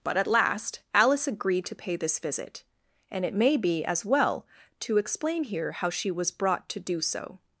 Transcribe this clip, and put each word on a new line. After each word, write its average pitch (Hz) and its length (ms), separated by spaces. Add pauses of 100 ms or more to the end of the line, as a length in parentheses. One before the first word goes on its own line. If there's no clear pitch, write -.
But - 140
at 190 100
last 214 520 (140)
Alice 269 340
agreed 190 380
to - 100
pay 180 200
this 165 240
visit, - 440 (460)
and 190 160
it - 80
may 240 240
be 170 280
as - 180
well 196 440 (320)
to 214 180
explain 311 460
here 170 300
how 175 160
she 180 200
was 175 220
brought - 380
to - 100
do 170 220
so. 73 380 (200)